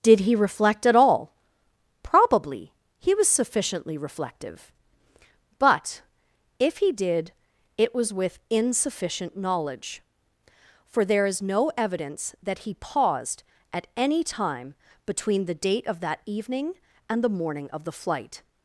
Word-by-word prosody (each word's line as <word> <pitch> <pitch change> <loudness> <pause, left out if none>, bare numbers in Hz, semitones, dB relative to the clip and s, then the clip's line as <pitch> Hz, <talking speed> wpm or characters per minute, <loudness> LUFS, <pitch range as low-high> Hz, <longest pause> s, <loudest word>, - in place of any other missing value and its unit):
Did 225 -3 +9
he 235 +5 +3
reflect 210 +1 +2
at 240 -1 +7
all? 260 +3 +6 0.7
Probably. 405 +8 +4 0.3
He 370 - +3
was 415 -1 +4
sufficiently 195 - +1
reflective. 150 - -11 0.9
But - - +4 0.6
if 275 +6 +2
he 400 -2 +3
did, 170 - -2 0.5
it 230 +2 +2
was 235 -4 0
with 185 -2 -3
insufficient 225 - -1
knowledge. 170 - -4 0.9
For 220 - +1
there 200 -1 +3
is 195 0 -1
no 205 +10 0
evidence 180 -10 -4
that 195 -1 -4
he 210 - -9
paused 285 - -1 0.3
at - - -7
any 285 +7 +1
time 145 - -5 0.3
between 200 -1 -1
the 175 -1 -4
date 195 +8 -1
of 220 -6 -4
that - - -4
evening 255 - -5 0.4
and 230 +2 -1
the 245 - +3
morning 155 -8 -5
of 155 0 -10
the 165 - -7
flight. - - -6
210 Hz, 135 wpm, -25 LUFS, 180-240 Hz, 0.9 s, Did